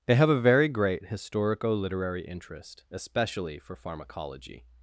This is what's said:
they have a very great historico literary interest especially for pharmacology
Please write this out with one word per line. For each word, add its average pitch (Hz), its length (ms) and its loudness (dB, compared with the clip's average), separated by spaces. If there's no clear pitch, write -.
they 120 80 6
have 151 140 6
a 143 120 4
very 127 260 6
great 104 420 0
historico 107 680 -2
literary 92 460 -4
interest - 640 -14
especially 92 720 -4
for - 160 -14
pharmacology 73 880 -12